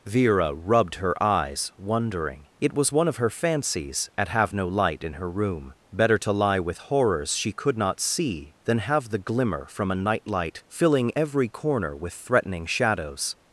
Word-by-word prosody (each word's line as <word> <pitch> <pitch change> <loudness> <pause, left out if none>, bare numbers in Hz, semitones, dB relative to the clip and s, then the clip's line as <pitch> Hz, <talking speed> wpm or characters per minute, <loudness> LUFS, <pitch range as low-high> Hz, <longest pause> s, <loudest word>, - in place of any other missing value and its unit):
Vera 105 -3 +3
rubbed 100 +2 +2
her - - -1
eyes - - +1
wondering. 90 - -3
It 145 - +1
was 140 -1 +3
one 155 +4 +3
of 160 - -1
her 115 -1 +2
fancies 135 - -1
at - - 0
have - - +2
no 100 -2 -2
light 95 +1 0
in 80 -2 -6
her 90 +2 -7
room. 85 -8 -4 0.2
Better 110 0 +4
to 105 - -1
lie 100 -1 +3
with 90 -1 -6
horrors 135 - +2
she - - 0
could 140 -5 -1
not 95 -4 0
see 75 +2 -1
than 115 0 +2
have 145 0 0
the 110 0 -2
glimmer 105 - -2
from 105 -3 -3
a - - -1
nightlight 95 -3 -2
filling 140 -8 +3
every 145 -5 +1
corner 115 - -2
with 85 +3 -9
threatening 90 -4 0
shadows. 75 -4 0
105 Hz, 175 wpm, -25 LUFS, 85-120 Hz, 0.2 s, Better